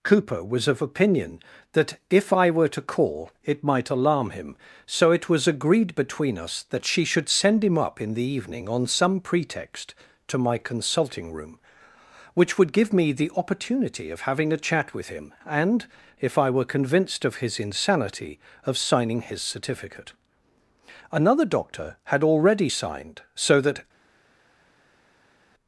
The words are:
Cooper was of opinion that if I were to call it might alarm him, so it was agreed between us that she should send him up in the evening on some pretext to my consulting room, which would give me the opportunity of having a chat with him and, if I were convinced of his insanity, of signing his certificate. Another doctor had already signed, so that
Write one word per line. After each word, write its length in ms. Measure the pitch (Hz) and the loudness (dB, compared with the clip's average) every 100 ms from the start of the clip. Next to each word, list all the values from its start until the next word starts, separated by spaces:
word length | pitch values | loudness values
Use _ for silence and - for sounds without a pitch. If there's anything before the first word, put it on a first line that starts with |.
Cooper 400 | - 202 - 90 | 4 2 2 -8
was 240 | 95 123 147 | -4 -2 0
of 140 | 127 | -2
opinion 600 | 151 - 202 165 85 156 - - _ | -4 2 2 2 -2 -12 -20 -20 _
that 260 | 160 151 - _ | 0 0 -6 _
if 240 | 185 202 | 2 4
I 160 | 185 180 | 4 4
were 180 | 165 156 | 4 2
to 120 | - | 0
call 480 | - - 123 76 82 _ | -4 0 0 0 -10 _
it 200 | - 147 | -4 -2
might 260 | 143 131 123 | 0 0 0
alarm 420 | 131 139 147 107 | 0 2 2 -2
him, 260 | 95 76 - - - - | -8 -12 -14 -20 -20 -10
so 240 | - 165 | 2 4
it 180 | 170 - | 4 2
was 180 | 165 170 | 2 2
agreed 460 | 147 143 220 196 | 0 2 4 2
between 460 | - 139 - 147 95 | -2 -4 -2 -2 -2
us 240 | 82 - | -8 -10
that 220 | - 127 | -6 -6
she 200 | - - | -2 -2
should 240 | 160 170 147 | 0 0 0
send 340 | - 196 220 | 2 4 4
him 140 | 202 165 | 2 2
up 240 | 113 - | 0 -4
in 140 | 107 | -6
the 80 | 110 | -2
evening 440 | 127 139 90 80 92 | -2 -4 -6 -10 -4
on 200 | 123 123 | -2 0
some 320 | - 185 190 | 2 2 0
pretext 760 | - 175 151 - - - - - - _ - | -2 -2 -2 -10 -12 -16 -18 -20 -20 _ -6
to 120 | 135 | -2
my 180 | 123 117 | 0 -2
consulting 760 | - 120 - - 143 - 82 | -4 -6 -2 -2 -2 -6 -10
room, 280 | 80 78 - _ _ - _ _ - - | -12 -12 -20 _ _ -20 _ _ -20 -6
which 240 | - 175 - | 0 2 2
would 160 | 175 | 2
give 180 | 202 220 | 2 2
me 200 | 185 156 | 2 2
the 200 | 131 151 | 0 -2
opportunity 760 | - - 196 - 262 233 - 78 | -2 -4 -6 -2 -2 -2 -6 -10
of 120 | 82 | -6
having 300 | - 135 156 | -4 -2 0
a 60 | 156 | -2
chat 360 | - 160 - | 0 -2 -2
with 160 | 104 - | -8 -10
him 240 | 82 73 _ | -12 -14 _
and, 400 | 160 151 175 233 - - - _ | -4 0 2 2 -2 -20 -20 _
if 180 | 127 - | 0 2
I 120 | 139 | 2
were 160 | 131 | 2
convinced 580 | 127 143 131 170 185 - | 0 -2 2 2 2 -2
of 120 | 131 | -4
his 240 | - 120 - | -2 -6 -4
insanity, 800 | 104 - - 180 101 - 76 76 - - | -6 -2 0 2 0 -6 -14 -14 -20 -8
of 120 | - 127 | -4 -4
signing 440 | - 135 117 117 | 2 2 2 -4
his 200 | - 101 | -6 -10
certificate. 680 | - 113 - 123 98 - - _ _ _ _ _ _ _ _ - - | -8 -8 -8 -8 -10 -16 -20 _ _ _ _ _ _ _ _ -20 -6
Another 340 | 160 165 285 | 2 2 4
doctor 520 | 240 123 80 - 78 - | 2 -2 -4 -12 -12 -12
had 180 | - 139 | -4 2
already 480 | 156 156 175 214 156 | 4 4 4 2 0
signed, 520 | - 87 73 78 - _ - | -2 -6 -8 -14 -20 _ -6
so 240 | - 143 | 4 4
that 220 | 139 139 - _ _ _ _ _ _ _ _ _ _ _ _ _ _ _ _ _ | 4 -4 -14 _ _ _ _ _ _ _ _ _ _ _ _ _ _ _ _ _